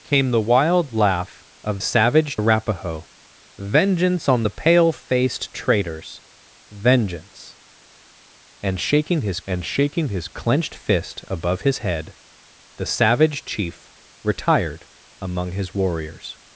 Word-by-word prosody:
came 135 Hz, -3 st, +2 dB
the 115 Hz, -2 st, +3 dB
wild 140 Hz, +6 st, +3 dB
laugh 95 Hz, -4 st, 0 dB, 0.2 s
of 105 Hz, -2 st, -3 dB
savage 135 Hz, +7 st, +3 dB
Arapaho. 105 Hz, -7 st, -1 dB, 0.5 s
"Vengeance 180 Hz, -, +2 dB
on 125 Hz, -3 st, +4 dB
the 105 Hz, -, +1 dB
pale 165 Hz, +7 st, +4 dB
faced 130 Hz, -4 st, -2 dB
traitors! 80 Hz, -5 st, -2 dB, 0.5 s
vengeance!" 105 Hz, -5 st, -1 dB, 1.1 s
And 95 Hz, -2 st, -2 dB
shaking 150 Hz, +2 st, +1 dB
his 95 Hz, -4 st, -3 dB
and 90 Hz, -3 st, -4 dB
shaking 145 Hz, +2 st, 0 dB
his 90 Hz, -4 st, -5 dB
clenched -, -, -1 dB
fist -, -, -2 dB
above 90 Hz, 0 st, -3 dB
his 135 Hz, -1 st, +1 dB
head, 80 Hz, -3 st, -4 dB, 0.6 s
the -, -, -5 dB
savage 145 Hz, +6 st, +3 dB
chief 90 Hz, -5 st, -6 dB, 0.3 s
retired -, -, 0 dB, 0.3 s
among 90 Hz, -1 st, -5 dB
his 95 Hz, -1 st, -5 dB
warriors. 85 Hz, -5 st, -4 dB
105 Hz, 115 wpm, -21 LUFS, 90-140 Hz, 1.1 s, on